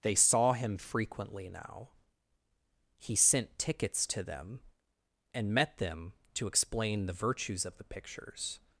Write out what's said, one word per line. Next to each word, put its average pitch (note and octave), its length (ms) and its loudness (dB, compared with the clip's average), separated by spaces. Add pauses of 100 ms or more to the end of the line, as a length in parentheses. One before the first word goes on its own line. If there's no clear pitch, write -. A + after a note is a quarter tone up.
They G#2 140 0
saw B2 380 6
him A#2 240 -2
frequently G2+ 720 -6
now. F2 400 -14 (1080)
He - 180 -6
sent - 440 4
tickets - 480 0
to G2+ 160 -4
them, F2 380 -10 (720)
and G#2+ 200 0
met C#3+ 240 2
them E2 360 -6 (220)
to - 120 -2
explain G#2+ 580 0
the F2+ 80 -2
virtues G#2 520 -2
of - 120 -10
the G#2 60 -16
pictures. - 760 -10 (200)